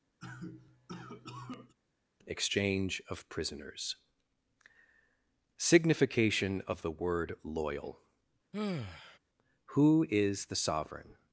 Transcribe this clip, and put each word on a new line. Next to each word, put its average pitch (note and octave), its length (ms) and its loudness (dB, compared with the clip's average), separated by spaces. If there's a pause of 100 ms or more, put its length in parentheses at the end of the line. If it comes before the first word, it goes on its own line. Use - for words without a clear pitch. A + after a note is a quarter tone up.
(2250)
Exchange F#2+ 840 0
of - 200 -10
Prisoners. D2 680 -6 (1600)
Signification A#2+ 1080 4
of - 140 -4
the E2+ 100 -2
Word E2+ 520 -2
"loyal." D2+ 580 -4 (1700)
Who D#3 380 6
is G2+ 360 2
the G2 100 -6
Sovereign? D#2 600 -4 (140)